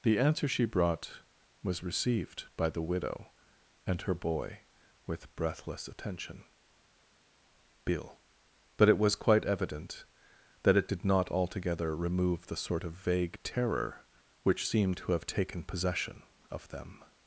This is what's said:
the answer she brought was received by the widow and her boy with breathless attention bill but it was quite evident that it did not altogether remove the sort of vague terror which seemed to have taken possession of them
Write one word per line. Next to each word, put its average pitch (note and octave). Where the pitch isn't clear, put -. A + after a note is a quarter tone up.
the A2
answer D3
she B2+
brought E2+
was F#2
received -
by E2
the E2
widow E2+
and F2
her F#2
boy D#2+
with -
breathless D#2+
attention -
bill D2+
but G#2+
it F#2+
was G#2
quite G#2+
evident F2
that G2
it G2
did F#2
not F#2+
altogether F2
remove F2
the E2
sort E2
of E2+
vague F2+
terror D2
which F#2
seemed F#2+
to -
have E2+
taken F2+
possession -
of -
them -